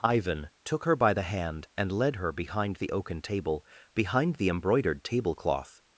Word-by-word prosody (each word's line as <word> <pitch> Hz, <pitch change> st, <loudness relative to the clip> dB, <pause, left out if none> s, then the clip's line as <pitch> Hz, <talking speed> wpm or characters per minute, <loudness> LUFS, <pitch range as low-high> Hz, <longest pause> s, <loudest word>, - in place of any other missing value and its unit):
Ivan 95 Hz, -10 st, +2 dB
took 155 Hz, 0 st, -2 dB
her 165 Hz, 0 st, +5 dB
by 115 Hz, -7 st, +6 dB
the 100 Hz, 0 st, 0 dB
hand 85 Hz, -5 st, -4 dB
and 100 Hz, -2 st, 0 dB
led 130 Hz, +8 st, +2 dB
her 85 Hz, -3 st, -1 dB
behind 100 Hz, +3 st, -3 dB
the -, -, -4 dB
oaken 90 Hz, -4 st, -3 dB
table, 95 Hz, -7 st, -2 dB, 0.3 s
behind 130 Hz, -, +2 dB
the 95 Hz, -4 st, +3 dB
embroidered 85 Hz, -4 st, +2 dB
tablecloth. 120 Hz, +2 st, -1 dB
100 Hz, 170 wpm, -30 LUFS, 85-120 Hz, 0.3 s, by